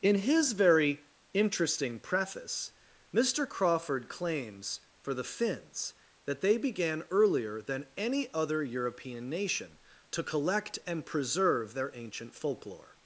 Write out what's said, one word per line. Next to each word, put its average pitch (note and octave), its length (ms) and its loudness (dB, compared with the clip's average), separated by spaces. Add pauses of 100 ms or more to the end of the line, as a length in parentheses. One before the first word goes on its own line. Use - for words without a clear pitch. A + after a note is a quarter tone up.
In G3+ 140 6
his B3+ 380 4
very D#3+ 480 6 (300)
interesting D#3+ 680 0
preface - 720 -4 (400)
Mister C4 340 2
Crawford D#3 640 0
claims B2+ 720 -6 (220)
for C#3 100 -4
the B2 100 -4
Finns - 680 -4 (320)
that C#3+ 160 -4
they G#3 160 4
began F3 540 -2
earlier C#3+ 500 4
than C3+ 240 -4 (120)
any B3+ 360 -2
other D#3 300 0
European B2 640 -4
nation D3+ 480 -4 (320)
to - 140 -4
collect F3 640 -2
and E3+ 180 -4
preserve C3 680 0
their C3+ 180 -4
ancient A#2 400 -12
folklore. G#2 720 -6